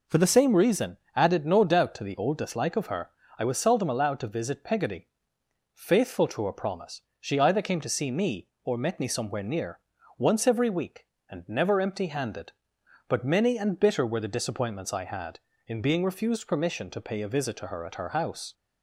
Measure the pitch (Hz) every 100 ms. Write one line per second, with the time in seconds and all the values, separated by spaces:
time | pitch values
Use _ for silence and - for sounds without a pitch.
0 | _ 160 185 247 277 185 240 196 98 95
1 | _ - 165 175 147 196 185 175 147 -
2 | 101 95 110 156 104 117 143 - - 90
3 | 85 _ _ - 117 127 220 233 175 123
4 | 147 139 113 117 113 135 - 220 139 85
5 | _ _ _ _ _ _ _ _ - 190
6 | 262 - 160 - 101 - 107 90 - -
7 | _ _ - 139 147 202 190 175 123 -
8 | 143 131 196 98 _ _ - 120 143 -
9 | 131 - 107 107 101 160 92 - _ _
10 | _ - 131 214 254 233 240 175 113 -
11 | _ _ _ 92 87 110 180 196 196 190
12 | 180 143 123 87 - _ _ _ _ _
13 | _ 123 123 180 240 240 208 175 208 180
14 | 120 113 107 117 - 117 120 98 95 98
15 | 90 98 82 - _ _ - 113 135 165
16 | 185 180 220 226 - 156 170 - 92 -
17 | - 107 104 135 127 - 98 87 82 -
18 | 87 156 147 - - _ _ _